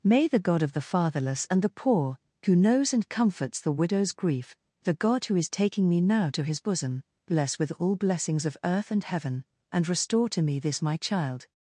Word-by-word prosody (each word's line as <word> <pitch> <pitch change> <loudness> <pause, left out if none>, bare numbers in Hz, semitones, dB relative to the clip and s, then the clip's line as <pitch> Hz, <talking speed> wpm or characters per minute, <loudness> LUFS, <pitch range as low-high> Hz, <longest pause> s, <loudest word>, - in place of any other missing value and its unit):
"May 245 +10 +6
the 255 -7 +3
God 175 -3 +1
of 145 -2 -2
the 150 - -2
fatherless 145 -4 -1
and 185 0 +4
the 210 - +1
poor, 155 - 0 0.3
who 190 -2 +5
knows 245 +10 +5
and 230 -6 +1
comforts 195 - -1
the 155 - -1
widow's 175 +5 +1
grief, 135 -8 -3 0.3
the 175 - 0
God 230 - +1
who 210 - -1
is 170 -3 +2
taking 200 -1 +1
me 175 0 +3
now 195 -4 +3
to 145 - -2
His 150 0 -3
bosom, 140 -8 -3 0.2
bless 150 -7 0
with 155 -1 -1
all 185 +3 +1
blessings 170 -5 -1
of 150 - -3
earth 195 +5 -1
and 205 -1 +1
heaven, 140 -9 -5 0.3
and 175 -1 +1
restore 225 +7 +2
to 185 -5 -1
me 145 -2 0
this 145 +1 -3
my 155 0 0
child." 160 - -3
175 Hz, 210 wpm, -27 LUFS, 150-205 Hz, 0.3 s, May